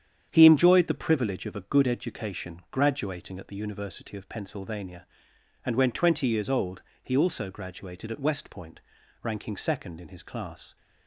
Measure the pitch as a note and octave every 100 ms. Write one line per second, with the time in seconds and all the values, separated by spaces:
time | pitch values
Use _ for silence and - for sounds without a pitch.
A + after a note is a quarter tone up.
0 | _ _ _ - D#3+ D3+ F3 F#3 F3 C#3
1 | - D3+ A2 F#2+ G#2+ G2+ - C#3 C3 A#2+
2 | - - G#2+ F#2+ F2+ E2+ _ C3+ C#3+ C3
3 | G2 F2 - F#2+ - G2+ G#2 G#2 G2+ -
4 | - G2+ - A2 G2 G2+ F#2+ G#2 F#2+ F2
5 | _ _ _ _ _ _ - A2+ C3 -
6 | E3+ D#3+ B2 A2 G#2 C3 F#2 F#2+ _ _
7 | - B2+ F3 - G2 F2+ F#2 - F#2+ F2+
8 | G#2+ A2+ C#3+ C#3 - - E2 - _ _
9 | _ _ A#2 G#2+ - G2+ - C#3 F#2+ E2
10 | D#2+ F2 - A#2+ F#2 D#2+ - _ _ _